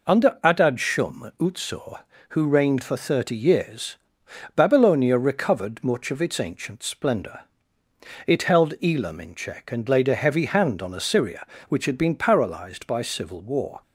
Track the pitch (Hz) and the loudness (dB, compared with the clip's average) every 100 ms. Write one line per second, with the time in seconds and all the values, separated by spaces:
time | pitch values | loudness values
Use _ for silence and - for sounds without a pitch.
0 | - 208 247 - 160 175 160 123 - - | 4 4 4 4 2 4 2 2 -4 -2
1 | 87 62 107 _ 160 - - - - - | -4 -6 -16 _ -4 -4 -10 -10 -12 -18
2 | _ _ _ 160 151 143 143 131 - 131 | _ _ _ -2 4 4 4 0 -2 -8
3 | - 139 117 113 139 151 - 113 - - | -2 -2 -2 -2 2 2 0 -10 -12 -14
4 | _ _ _ - - - 170 277 226 151 | _ _ _ -20 -4 2 4 6 6 6
5 | 127 123 135 135 - 143 101 113 135 120 | 4 4 2 -2 0 0 -2 -4 -4 -4
6 | - 139 170 - 113 - - 104 - - | -4 -4 -4 -4 -6 -8 -14 -10 -12 -4
7 | 147 110 85 - _ _ _ _ _ _ | -2 -2 -6 -16 _ _ _ _ _ _
8 | - - - 165 - 170 156 - 175 156 | -20 -10 0 0 4 4 4 0 0 0
9 | 90 80 82 85 - 87 - 117 113 135 | -2 -8 -14 -12 -12 -12 -8 -6 2 2
10 | 131 117 147 147 139 196 170 90 92 92 | 2 0 0 0 0 0 0 -4 -8 -8
11 | - 214 107 - - - - 139 - 131 | 0 0 0 -6 -18 -20 -4 -2 -2 -2
12 | 165 160 - 202 104 82 90 90 - 120 | -2 0 2 2 2 -6 -14 -16 -6 -6
13 | 117 - 95 87 101 139 87 87 _ | -6 -8 -8 -10 -6 -4 -4 -12 _